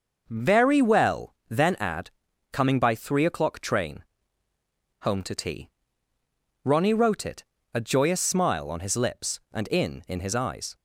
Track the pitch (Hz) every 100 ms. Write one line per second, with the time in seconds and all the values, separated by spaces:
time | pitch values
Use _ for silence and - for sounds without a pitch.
0 | _ _ _ 113 123 214 254 294 226 208
1 | 117 67 58 _ _ 113 165 - 98 80
2 | 90 _ _ _ _ - 135 131 120 113
3 | - 143 160 - 156 - - 110 80 -
4 | - _ _ _ _ _ _ _ _ _
5 | 117 98 90 101 90 73 - _ _ _
6 | _ _ _ _ _ _ 127 151 196 220
7 | 233 208 - - _ _ _ 120 113 131
8 | 151 180 - 185 175 82 71 85 98 117
9 | 120 - - - _ - 104 180 107 69
10 | - 90 98 117 123 58 - -